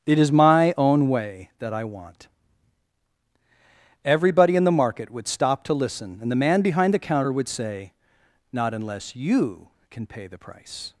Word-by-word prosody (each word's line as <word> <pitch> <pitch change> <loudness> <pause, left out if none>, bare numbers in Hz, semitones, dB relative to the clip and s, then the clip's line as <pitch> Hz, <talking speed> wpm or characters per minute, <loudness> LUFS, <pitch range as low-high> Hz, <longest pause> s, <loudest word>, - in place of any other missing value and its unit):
It 150 0 +2
is 150 -2 +4
my 160 +3 +6
own 140 0 +3
way 105 -7 -5
that 115 -3 -8
I 110 0 -6
want.' 95 -6 -15 1.8
Everybody 180 +4 +4
in 180 - +3
the 180 - +3
market 120 -8 -1
would 115 -4 -12
stop 135 +1 -1
to 155 - -1
listen, 110 -8 -6
and 120 +1 -5
the - - -2
man 160 +9 +2
behind 185 -1 +1
the 205 - 0
counter 140 -6 -2
would 135 -1 -4
say, 105 -8 -8 0.6
'Not 115 -2 -4
unless 110 -1 -10
you 225 - -2 0.2
can 115 -4 -12
pay 105 -1 -15
the 90 -1 -19
price.' - - -14
130 Hz, 170 wpm, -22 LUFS, 110-155 Hz, 1.8 s, my